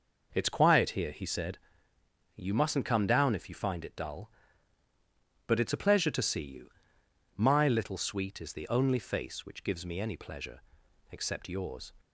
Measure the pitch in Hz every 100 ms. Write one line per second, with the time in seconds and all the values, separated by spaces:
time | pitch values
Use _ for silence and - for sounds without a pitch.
0 | _ _ _ 95 - - 160 147 92 104
1 | 80 - 98 - 85 - _ _ _ _
2 | _ _ _ - 92 110 143 143 117 117
3 | 101 123 139 101 - - 104 87 82 -
4 | 78 76 107 _ _ _ _ _ _ _
5 | _ _ _ _ - 113 117 - 202 208
6 | 160 - - 87 71 65 64 _ _ _
7 | _ _ _ - 120 147 147 113 104 95
8 | - 98 95 - 82 - 80 120 135 127
9 | - - 64 - - - - 87 87 87
10 | 110 90 - 73 67 57 - - _ _
11 | _ - - - - 92 87 64 - -
12 | _